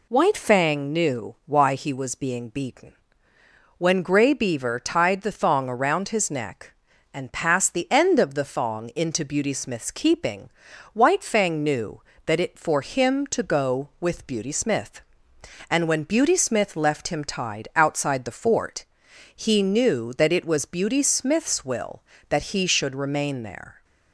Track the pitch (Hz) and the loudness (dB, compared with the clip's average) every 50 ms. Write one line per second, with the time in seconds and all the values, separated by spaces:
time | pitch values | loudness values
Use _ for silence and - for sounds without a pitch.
0 | _ _ 226 262 330 403 427 - - - 220 190 170 156 147 143 143 139 151 165 | _ _ 2 4 4 4 2 0 2 4 4 4 6 2 0 0 -2 -2 0 2
1 | 170 151 127 117 104 101 - _ _ - 143 147 139 135 139 127 - 156 131 123 | 2 2 0 -2 -6 -10 -14 _ _ 0 2 4 4 4 2 -2 -4 -6 -4 -4
2 | 135 127 - _ 143 131 123 120 120 117 _ 139 135 123 - - - 80 _ _ | -6 -6 -6 _ -6 -6 -4 -6 -8 -8 _ -8 -8 -8 -10 -14 -20 -20 _ _
3 | _ _ _ _ _ _ _ _ _ _ _ _ _ _ _ _ 175 180 190 190 | _ _ _ _ _ _ _ _ _ _ _ _ _ _ _ _ 0 2 2 2
4 | 165 175 180 202 226 277 294 247 233 190 165 139 131 120 117 123 _ - - 170 | 0 2 4 6 6 4 4 2 0 0 0 0 -2 -4 -4 -4 _ -2 0 2
5 | 170 180 196 196 - 214 - - - 180 151 135 131 127 127 120 135 139 151 175 | 2 2 2 0 -4 -6 -4 0 2 2 2 2 0 -2 -4 -2 0 0 0 -2
6 | 196 - 226 214 - - 160 131 113 92 - _ - - _ _ _ _ _ _ | -2 -4 -4 -4 -4 -2 -4 -6 -6 -8 -10 _ -20 -20 _ _ _ _ _ _
7 | _ _ - 143 135 120 - - - 165 175 190 - - - 175 - _ 220 277 | _ _ -12 -12 -12 -10 -10 -4 0 2 2 2 2 -2 -2 -4 -2 _ 2 4
8 | 339 381 359 247 190 139 135 147 135 - - 156 127 113 110 110 113 120 - 156 | 4 4 4 4 2 2 0 -6 -6 -4 -4 -2 -2 -2 -4 -6 -10 -8 -4 -4
9 | 165 165 151 - 156 135 143 147 139 139 135 - - - 123 113 - - - - | -4 -2 -2 -4 -6 -2 -2 -2 -2 -2 -4 -6 -6 -8 -8 -8 -8 -10 -10 -2
10 | - 311 339 330 - 117 104 98 95 - _ _ - - - - - - _ 214 | 0 0 2 2 -2 -6 -6 -6 -16 -20 _ _ -20 -20 -20 -20 -20 -14 _ 2
11 | 233 302 381 392 - - - 220 190 175 165 151 147 151 143 120 110 - - - | 4 4 4 0 -2 -2 0 2 2 2 0 0 0 0 0 0 -2 -6 -10 -16
12 | _ _ _ - _ - 160 160 180 - _ - - 175 151 139 131 - - 269 | _ _ _ -10 _ -2 0 0 0 -4 _ -8 -2 0 0 0 -2 -2 0 0
13 | 254 254 269 277 285 269 - - 208 - 175 143 135 131 127 131 143 - _ _ | 2 2 2 -2 -2 -4 -4 -4 -2 0 0 0 2 0 -2 -2 -4 -8 _ _
14 | 170 175 165 - - - 131 110 104 131 151 - - 226 202 131 - - _ - | -2 -2 -2 -4 -10 -8 -8 -6 -6 -6 -6 -4 -2 -2 -2 -2 -2 -8 _ -20
15 | _ _ _ _ _ _ _ - - - - - - _ 156 170 170 160 160 156 | _ _ _ _ _ _ _ -20 -20 -20 -20 -20 -4 _ 0 0 2 2 0 -2
16 | 147 - 196 233 277 320 370 359 - - 226 208 202 - - 165 151 151 151 - | -2 0 2 2 4 4 2 2 0 0 0 0 0 0 -2 0 0 0 0 0
17 | - - 180 156 147 - - - 127 113 104 110 110 - _ 160 156 151 - - | -8 -8 -6 -6 -6 -8 -8 -8 -8 -8 -8 -10 -12 -2 _ 4 4 4 4 -2
18 | - 156 139 131 123 120 - - - 233 220 120 90 - _ - - _ _ _ | -2 -2 -2 -2 -4 -8 -14 -2 0 2 2 2 0 -4 _ -16 -18 _ _ _
19 | _ _ - - - - _ - - 220 214 208 196 190 196 226 262 233 156 120 | _ _ -20 -20 -20 -20 _ -6 0 2 2 2 2 2 2 2 2 2 2 0
20 | 113 117 127 - 156 156 175 180 - 156 160 147 - _ - 175 190 220 254 277 | -4 -8 0 2 2 4 4 0 2 0 0 0 0 _ -4 -2 -2 0 0 0
21 | 269 - - - - 262 302 330 - - - - - 131 123 107 - - - - | 0 0 0 0 0 0 0 0 0 -4 -6 -6 -4 -6 -6 -4 -6 -10 -12 -18
22 | _ _ - - _ _ 147 147 143 - - 196 185 170 - - 156 139 127 135 | _ _ -20 -20 _ _ -2 -2 -2 -2 -2 -2 0 0 0 0 -2 -4 -4 -4
23 | 139 139 143 147 143 143 139 127 113 104 82 - 50 - - _ _ _ _ _ | -6 -4 -2 -2 -2 -4 -4 -6 -8 -10 -12 -16 -18 -20 -20 _ _ _ _ _
24 | _ _ | _ _